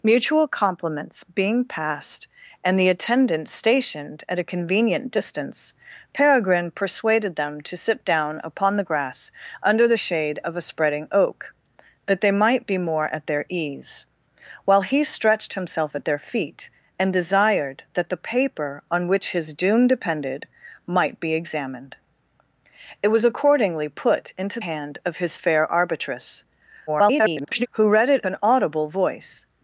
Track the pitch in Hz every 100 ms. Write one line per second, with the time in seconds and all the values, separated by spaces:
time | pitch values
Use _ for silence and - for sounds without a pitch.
0 | 220 240 - 311 302 - 202 175 165 151
1 | - - - - 196 233 247 - 156 143
2 | - - - _ - - 180 190 185 185
3 | - 247 254 160 151 - 226 262 - 156
4 | 147 151 - 180 165 180 170 190 233 160
5 | - 226 214 - 139 - - _ - -
6 | _ - 294 269 190 180 175 - 196 -
7 | 220 220 202 156 147 151 147 175 - 220
8 | - 160 151 156 156 - 196 202 190 151
9 | 135 - - - - - 202 220 233 226
10 | - 165 151 147 - 165 - - 151 147
11 | 156 202 175 - - _ _ _ _ _
12 | - 190 208 202 220 254 - 190 175 156
13 | 151 151 - 147 - 180 151 135 131 -
14 | - _ _ _ - - - 196 190 277
15 | 294 - 220 220 - - 175 - 156 143
16 | 160 147 - 240 143 - - _ _ -
17 | 190 185 175 196 214 196 139 139 _ -
18 | 170 180 - 247 269 - 143 143 _ 175
19 | 175 190 - 180 156 147 185 226 247 254
20 | 185 156 139 131 - _ - - - 180
21 | 160 - 165 160 170 151 135 127 135 -
22 | _ _ _ _ _ _ _ _ - -
23 | 208 220 226 233 285 285 202 160 151 -
24 | 240 190 - - 196 233 185 156 147 147
25 | 180 160 175 - 175 156 156 170 175 160
26 | - 123 - - _ _ _ - - 151
27 | 208 285 214 151 139 - 240 - 214 214
28 | 247 277 185 185 208 254 180 156 151 180
29 | 170 104 - - - _